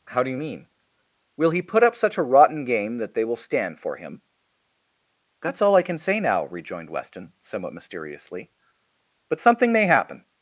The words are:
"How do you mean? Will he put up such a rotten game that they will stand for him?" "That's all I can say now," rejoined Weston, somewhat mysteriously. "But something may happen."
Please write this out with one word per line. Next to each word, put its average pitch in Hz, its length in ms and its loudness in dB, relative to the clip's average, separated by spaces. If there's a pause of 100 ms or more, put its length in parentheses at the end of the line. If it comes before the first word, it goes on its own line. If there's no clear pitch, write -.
"How 123 160 -2
do 135 60 -2
you 131 80 -6
mean? 127 340 -10 (680)
Will 160 140 2
he 175 120 -4
put 220 200 0
up 233 120 4
such - 240 -2
a 180 40 0
rotten 143 420 6
game 117 340 -2
that 110 160 -6
they 113 100 0
will 117 120 -2
stand 95 420 -4
for 73 180 -8
him?" 73 260 -16 (1200)
"That's 180 220 -4
all 202 140 6
I 180 60 6
can 175 160 -6
say 196 220 -2
now," 98 260 0
rejoined 82 440 -12
Weston, 78 500 -10
somewhat 92 340 -10
mysteriously. 82 760 -12 (760)
"But 160 120 -4
something 233 320 4
may 214 140 2
happen." 147 380 2 (180)